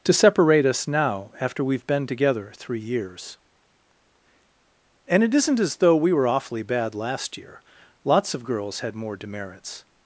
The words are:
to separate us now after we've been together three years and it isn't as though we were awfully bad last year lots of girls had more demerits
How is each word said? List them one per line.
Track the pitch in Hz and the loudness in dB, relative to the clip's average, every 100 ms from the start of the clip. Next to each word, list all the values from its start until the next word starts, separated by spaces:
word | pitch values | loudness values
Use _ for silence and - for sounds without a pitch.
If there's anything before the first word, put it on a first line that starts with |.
to | - | 2
separate | 180 214 202 160 156 | 6 6 6 6 6
us | 135 127 - | 4 0 -2
now | 147 143 98 101 - | 0 0 -2 -10 -6
after | 127 - | -6 -4
we've | 135 131 | -2 -2
been | - 143 131 | -2 -4 -4
together | 123 139 117 101 | 0 0 0 -6
three | - - 117 | -18 -8 -8
years | 110 123 95 90 - - _ _ _ _ _ _ _ _ _ _ _ _ _ _ _ _ - | -4 -6 -6 -12 -18 -20 _ _ _ _ _ _ _ _ _ _ _ _ _ _ _ _ 0
and | 185 | 2
it | 226 | 4
isn't | 285 294 247 | 2 2 0
as | 175 | 0
though | - 180 | 2 4
we | 160 170 | 4 4
were | 160 127 | 2 2
awfully | 131 - 117 | 0 -2 -10
bad | 104 123 113 | -4 -4 -2
last | 104 117 131 - - | -6 -6 -6 -8 -12
year | - - _ _ _ _ | -18 -20 _ _ _ _
lots | 139 165 202 | 0 0 0
of | 131 | -10
girls | 120 110 101 - | -4 -4 -4 -8
had | 120 | -8
more | 107 110 | -8 -10
demerits | 98 104 104 98 95 - - _ _ | -10 -10 -10 -12 -14 -16 -18 _ _